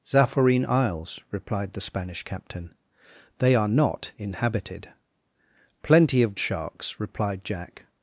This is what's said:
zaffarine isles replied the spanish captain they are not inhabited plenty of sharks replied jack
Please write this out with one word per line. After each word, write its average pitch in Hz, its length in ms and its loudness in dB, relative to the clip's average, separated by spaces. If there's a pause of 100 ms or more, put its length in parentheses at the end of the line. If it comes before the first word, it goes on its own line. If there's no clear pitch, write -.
zaffarine 127 600 4
isles 107 540 -2 (100)
replied 101 440 -6
the 101 80 -8
spanish 90 420 -6
captain 90 500 -10 (640)
they 127 160 4
are 110 140 2
not 110 500 0
inhabited 101 720 -6 (920)
plenty 151 400 4
of 104 160 0
sharks - 640 -6
replied 101 440 -4
jack - 420 -10 (160)